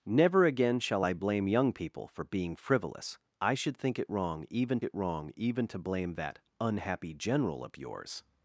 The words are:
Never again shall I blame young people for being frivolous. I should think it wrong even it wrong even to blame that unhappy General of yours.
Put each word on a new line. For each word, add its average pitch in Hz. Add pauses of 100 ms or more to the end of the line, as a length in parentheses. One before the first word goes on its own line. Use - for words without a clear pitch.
Never 175
again 123
shall 98
I 90
blame 98
young 117
people -
for -
being 87
frivolous. - (240)
I 110
should 135
think 127
it -
wrong 85
even 120
it -
wrong 82
even 117
to 98
blame 92
that 80 (220)
unhappy 95
General 85
of 57
yours. 53 (240)